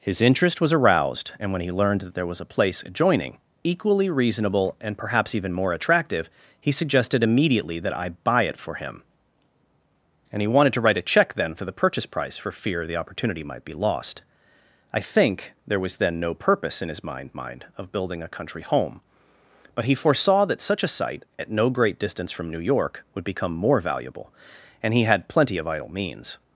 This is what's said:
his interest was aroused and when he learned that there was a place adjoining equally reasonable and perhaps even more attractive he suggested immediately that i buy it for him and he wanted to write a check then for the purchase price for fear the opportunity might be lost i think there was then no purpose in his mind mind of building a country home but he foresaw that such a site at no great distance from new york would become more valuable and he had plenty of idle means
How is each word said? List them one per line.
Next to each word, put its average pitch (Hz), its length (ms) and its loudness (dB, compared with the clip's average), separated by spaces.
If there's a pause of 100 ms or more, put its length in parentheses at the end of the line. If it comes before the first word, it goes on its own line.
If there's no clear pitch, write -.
his 95 180 -2
interest 131 400 4
was 160 140 2
aroused 85 640 4
and 101 140 -4
when 90 80 -2
he 90 100 -4
learned 98 300 2
that 90 140 -12
there 90 100 -2
was 87 160 -6
a 87 40 -10
place - 360 0
adjoining 98 560 0 (260)
equally 196 460 0
reasonable 104 720 0
and 107 160 -6
perhaps 117 380 0
even 92 180 -2
more 90 200 -2
attractive 104 540 0 (320)
he - 120 0
suggested 135 500 2
immediately 113 560 2
that 85 180 -4
i 90 140 -4
buy 117 340 2
it 76 140 -2
for - 160 -10
him 67 300 -10 (1300)
and 107 100 -4
he 104 60 0
wanted 131 260 4
to 120 80 0
write 110 160 4
a 95 60 -4
check - 320 4
then - 180 -2
for - 120 -10
the 92 140 -10
purchase - 280 0
price 69 280 -6
for - 160 -8
fear 85 360 -4
the 82 80 -6
opportunity 82 480 -4
might 69 200 -12
be 80 120 -12
lost 80 480 -4 (680)
i 113 100 -2
think 127 520 2 (140)
there 101 120 2
was 92 180 -2
then 85 220 2
no 85 140 -2
purpose 196 480 0
in 90 80 -6
his 80 140 -8
mind 67 320 -10
mind 64 320 -12 (100)
of 95 140 -12
building 90 320 -6
a 85 120 -12
country 82 280 -12
home 87 380 0 (720)
but 113 100 -2
he 131 80 2
foresaw 190 520 4
that 160 160 -2
such - 200 0
a 190 60 0
site - 380 -2 (120)
at - 140 -10
no 107 180 2
great 120 300 0
distance 92 320 -4
from 85 180 -8
new 82 100 -6
york 95 540 -2
would 92 100 -8
become 92 300 -4
more 107 260 2
valuable 67 540 -6 (480)
and 113 140 0
he 120 80 6
had 107 240 2
plenty 123 320 2
of 80 80 -6
idle 73 240 -6
means 85 480 -8 (160)